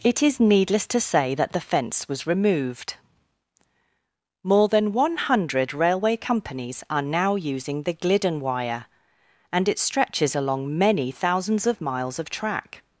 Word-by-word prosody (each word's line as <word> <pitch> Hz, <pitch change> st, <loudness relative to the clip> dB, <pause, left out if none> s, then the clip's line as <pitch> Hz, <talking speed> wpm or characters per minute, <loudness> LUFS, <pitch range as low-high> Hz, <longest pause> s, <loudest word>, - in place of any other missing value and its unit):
It 240 Hz, +5 st, +3 dB
is 290 Hz, -3 st, +3 dB
needless 205 Hz, -2 st, +4 dB
to 245 Hz, -, +1 dB
say 135 Hz, -, +1 dB
that -, -, -1 dB
the 180 Hz, -, -2 dB
fence 135 Hz, -4 st, -2 dB
was 140 Hz, -1 st, -5 dB
removed. 165 Hz, -, 0 dB, 1.5 s
More 200 Hz, +2 st, +5 dB
than 210 Hz, -1 st, +2 dB
one 285 Hz, +8 st, +2 dB
hundred 150 Hz, -, 0 dB
railway 185 Hz, +8 st, +2 dB
companies 130 Hz, -, -4 dB
are 145 Hz, -1 st, -1 dB
now 175 Hz, +7 st, +1 dB
using 145 Hz, -4 st, -5 dB
the 175 Hz, -, -2 dB
Glidden 180 Hz, -1 st, 0 dB
wire, 125 Hz, -3 st, -4 dB, 0.7 s
and 180 Hz, +3 st, +2 dB
it -, -, 0 dB
stretches 155 Hz, -, +1 dB
along 135 Hz, +1 st, -2 dB
many 180 Hz, -8 st, +2 dB
thousands 185 Hz, -, -1 dB
of 235 Hz, -2 st, +1 dB
miles 130 Hz, -4 st, -4 dB
of 165 Hz, -1 st, -7 dB
track. 215 Hz, -1 st, -5 dB
175 Hz, 150 wpm, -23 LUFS, 135-210 Hz, 1.5 s, More